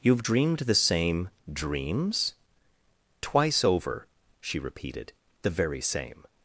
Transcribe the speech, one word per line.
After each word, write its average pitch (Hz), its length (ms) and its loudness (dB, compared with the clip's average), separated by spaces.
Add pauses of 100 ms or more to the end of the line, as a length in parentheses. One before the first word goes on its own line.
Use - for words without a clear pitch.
"You've 123 220 4
dreamed 143 380 2
the 117 160 0
same 85 540 2 (220)
dreams?" 76 840 -2 (880)
"Twice 147 420 2
over," 90 440 0 (320)
she - 200 -6
repeated. 64 540 -10 (280)
"The 101 80 0
very 80 300 -2
same." - 460 -6 (180)